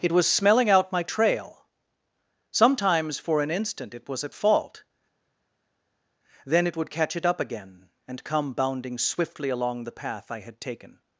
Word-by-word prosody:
It 175 -1 0
was 175 -1 +5
smelling 210 +3 +5
out 190 -1 +5
my 175 -1 +1
trail. 220 +5 -1 0.9
Sometimes, 190 - +3
for 155 -3 0
an 145 - -3
instant, 170 - -4
it 120 0 -14
was 135 +1 -4
at 145 - -8
fault. 210 0 +1 1.6
Then 170 +4 +3
it 170 - -4
would 160 - -3
catch 160 +2 -2
it 170 - -5
up 175 0 +2
again 95 -4 -8 0.2
and 130 +1 -10
come 150 -3 -2
bounding 130 -1 -3
swiftly 150 +1 -1
along 125 -1 -3
the 120 - -12
path - - -8
I - - -6
had - - -17
taken. - - -11
160 Hz, 165 wpm, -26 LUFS, 130-180 Hz, 1.6 s, was